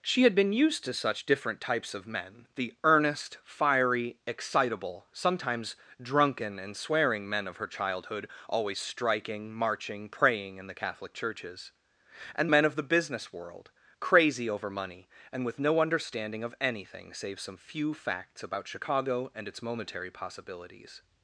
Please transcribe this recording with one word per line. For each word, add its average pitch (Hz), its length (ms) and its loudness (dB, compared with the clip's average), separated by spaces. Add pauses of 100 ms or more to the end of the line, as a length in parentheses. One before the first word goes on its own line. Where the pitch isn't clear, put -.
She - 200 4
had 240 100 8
been 196 180 6
used 277 340 4
to 127 80 -2
such - 340 -2
different 123 340 2
types 120 320 -2
of 98 140 -8
men, 107 480 -8
the 123 180 -2 (100)
earnest, 151 600 4
fiery, 127 800 2
excitable, 107 880 0
sometimes 127 640 -2 (260)
drunken 123 560 2
and 98 180 -10
swearing 123 540 0
men 104 180 -2
of 87 100 -10
her 107 100 -6
childhood, 98 600 -4 (220)
always 104 300 0
striking, 110 760 -2
marching, 107 560 -2
praying 101 480 2
in 95 80 -12
the 95 80 -12
Catholic 92 400 -8
churches; 92 580 -8 (640)
and 170 160 2
men 151 180 6
of 143 120 2
the 147 80 -4
business 147 480 0
world, 87 400 -12 (260)
crazy 143 500 6
over 104 220 -2
money, 95 380 -8 (240)
and 127 120 -4
with 120 140 -4
no 151 220 4
understanding 113 640 0
of 117 160 -8
anything 95 520 -4
save 98 280 -8
some 95 160 -10
few 151 360 -6
facts - 520 -6
about 98 240 -6
Chicago 131 680 -2
and 104 140 -8
its - 160 -10
momentary 101 480 -6
possibilities. 92 920 -12 (220)